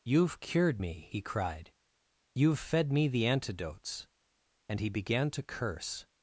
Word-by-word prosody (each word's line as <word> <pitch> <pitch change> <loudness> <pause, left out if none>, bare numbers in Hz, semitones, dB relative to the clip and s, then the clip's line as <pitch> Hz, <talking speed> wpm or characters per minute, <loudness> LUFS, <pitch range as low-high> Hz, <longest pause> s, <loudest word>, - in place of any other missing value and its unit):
"You've 155 +8 +4
cured 170 - +2
me!" 85 -4 -6
he 105 - -4
cried. 85 -4 -4 0.6
"You've 150 +1 +5
fed 160 -3 +1
me 150 +1 +5
the 120 -3 +2
antidotes!" 105 - -2 0.6
And 105 -1 -3
he 105 - 0
began 115 +8 +1
to 140 -1 -5
curse. - - -5
120 Hz, 145 wpm, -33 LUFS, 100-150 Hz, 0.6 s, You've